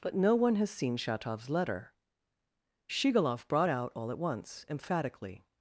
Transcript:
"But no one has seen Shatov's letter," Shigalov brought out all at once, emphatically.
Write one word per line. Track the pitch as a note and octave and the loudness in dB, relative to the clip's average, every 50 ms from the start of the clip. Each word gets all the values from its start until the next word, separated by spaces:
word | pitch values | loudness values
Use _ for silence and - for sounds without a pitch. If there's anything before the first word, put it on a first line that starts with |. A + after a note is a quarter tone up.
"But | - F#3 - | -6 -2 0
no | G3 F#3 G#3 A#3 | 4 4 6 6
one | A#3 A#3+ A#3+ A3+ | 6 4 4 4
has | G3+ G#3+ G3+ | 2 2 0
seen | - - C#3+ B2 A#2+ | -2 -2 -2 0 0
Shatov's | A#2+ - B2 A2 A2 - A#2 A2 A2 A#2 | -2 -2 -2 -4 -4 -2 -6 -6 -6 -4
letter," | C3 D3 F3 F3+ C#3 G2 F#2 A#2 - _ _ _ _ _ _ _ _ _ _ _ _ _ _ _ _ _ _ _ - | -2 -2 -2 0 0 -4 -6 -6 -12 _ _ _ _ _ _ _ _ _ _ _ _ _ _ _ _ _ _ _ -8
Shigalov | - - - C#4 A#3 A3+ E3 C3 A#2+ B2 - | -4 0 2 4 4 4 4 4 0 -2 -2
brought | _ D3 D3+ F3 | _ 2 2 4
out | F3 C#3 B2 B2 - _ | 2 2 0 -2 -4 _
all | - A2+ A#2 | -6 -6 -6
at | B2 | -4
once, | - E3+ E3+ B2+ G#2 - - - - - - | -4 -2 -4 -4 -4 -8 -12 -16 -18 -10 -8
emphatically. | D3+ C#3 - - F#3 E3 D3 B2 - - - F#2+ F2+ - _ _ _ _ | -8 -8 -4 -2 -2 -2 -2 -4 -6 -8 -12 -12 -12 -14 _ _ _ _